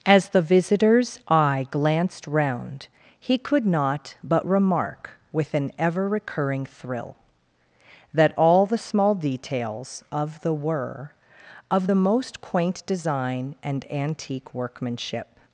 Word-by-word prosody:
As 195 -1 +7
the 190 -1 +5
visitor's 215 +7 +4
eye 140 -5 +4
glanced 155 +4 0
round 145 -2 -2 0.3
he 255 0 +1
could 270 -1 0
not 140 -6 0
but 165 0 +1
remark 190 -3 +1 0.2
with 155 0 -2
an 140 -2 -1
ever 175 +4 +1
recurring 145 -10 -3
thrill 125 -2 -9 1.0
that 155 0 +6
all 175 +5 +7
the 230 - 0
small 205 -1 +2
details 130 - -5
of 150 +1 -4
the 165 -1 0
were 145 -2 -5 0.6
of 190 +1 +2
the 200 - +3
most 205 +7 +1
quaint 180 0 -2
design 140 -7 -3
and 140 -2 -4
antique 140 -2 -6
workmanship. 125 -1 -7
155 Hz, 125 wpm, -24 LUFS, 135-190 Hz, 1.0 s, As